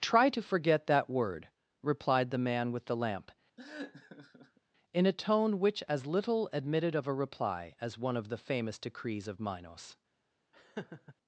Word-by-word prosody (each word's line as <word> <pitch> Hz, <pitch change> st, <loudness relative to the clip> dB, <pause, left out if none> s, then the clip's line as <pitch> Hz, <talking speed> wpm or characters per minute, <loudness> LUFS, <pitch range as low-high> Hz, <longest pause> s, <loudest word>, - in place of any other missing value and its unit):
"Try 245 Hz, +4 st, +7 dB
to 235 Hz, -, -2 dB
forget 165 Hz, -7 st, +2 dB
that 140 Hz, -4 st, +4 dB
word," 120 Hz, -8 st, -2 dB, 0.3 s
replied 130 Hz, -3 st, +2 dB
the 130 Hz, -, -1 dB
man 120 Hz, -1 st, 0 dB
with 120 Hz, 0 st, -6 dB
the 120 Hz, -, 0 dB
lamp, 115 Hz, -5 st, -4 dB, 1.6 s
in 180 Hz, +2 st, +5 dB
a 195 Hz, -, +2 dB
tone 215 Hz, -1 st, +3 dB
which 205 Hz, +1 st, +3 dB
as 145 Hz, -3 st, -1 dB
little 210 Hz, +6 st, +1 dB
admitted 160 Hz, +4 st, 0 dB
of 150 Hz, -3 st, -1 dB
a 140 Hz, -, +1 dB
reply 90 Hz, -, -4 dB
as 115 Hz, -2 st, -6 dB
one 125 Hz, +1 st, -2 dB
of 110 Hz, -3 st, -4 dB
the 120 Hz, -, -4 dB
famous 115 Hz, -3 st, -3 dB
decrees 110 Hz, -4 st, -7 dB
of 105 Hz, -4 st, -8 dB
Minos. 90 Hz, -5 st, -9 dB
135 Hz, 155 wpm, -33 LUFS, 115-170 Hz, 1.6 s, Try